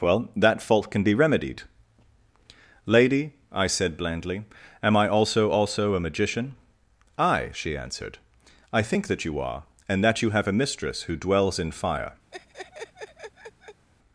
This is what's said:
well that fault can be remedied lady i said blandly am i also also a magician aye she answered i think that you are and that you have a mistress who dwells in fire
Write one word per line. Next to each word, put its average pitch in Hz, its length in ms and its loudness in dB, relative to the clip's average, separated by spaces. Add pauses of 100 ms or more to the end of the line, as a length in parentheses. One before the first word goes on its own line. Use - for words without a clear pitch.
well 90 340 2
that 104 280 4
fault 107 260 2
can 101 140 0
be 104 100 4
remedied 107 480 0 (1300)
lady 131 460 4 (180)
i 95 160 0
said 87 300 -2
blandly 87 480 -6 (360)
am 107 160 4
i 104 100 4
also 107 440 2
also 104 420 0
a 92 60 0
magician 104 560 -4 (640)
aye 123 340 0
she 78 240 -6
answered 60 400 -12 (560)
i 113 80 2
think 202 240 -2
that - 200 -2
you 76 140 -4
are 64 260 -8 (220)
and 98 160 0
that 110 200 2
you 113 80 0
have 104 160 0
a 101 120 0
mistress 123 440 -4
who 85 120 -6
dwells 95 440 0
in 82 100 -4
fire 78 440 -6 (2000)